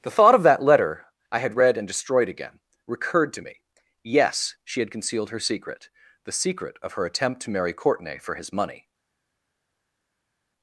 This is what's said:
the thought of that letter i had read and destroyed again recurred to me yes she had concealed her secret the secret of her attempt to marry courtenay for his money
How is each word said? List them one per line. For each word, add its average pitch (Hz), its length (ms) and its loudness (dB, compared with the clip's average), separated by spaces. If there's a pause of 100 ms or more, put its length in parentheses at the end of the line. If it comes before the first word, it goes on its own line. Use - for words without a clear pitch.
the 127 80 -8
thought 220 220 8
of 226 80 6
that 151 220 6
letter 120 420 4 (240)
i 117 100 -4
had 120 180 -4
read 127 200 4
and 104 120 -8
destroyed 120 420 -2
again - 300 -14 (260)
recurred - 480 -2
to - 80 -14
me - 220 -18 (420)
yes 120 520 0 (100)
she - 160 -6
had 107 100 -4
concealed 107 380 -6
her 110 100 -10
secret - 500 -8 (360)
the - 80 -10
secret - 480 -6
of - 120 -12
her 92 120 -4
attempt 127 340 -4
to 113 120 -10
marry 90 200 -2
courtenay 82 460 -4
for - 160 -12
his 82 180 -12
money 95 360 -6 (1800)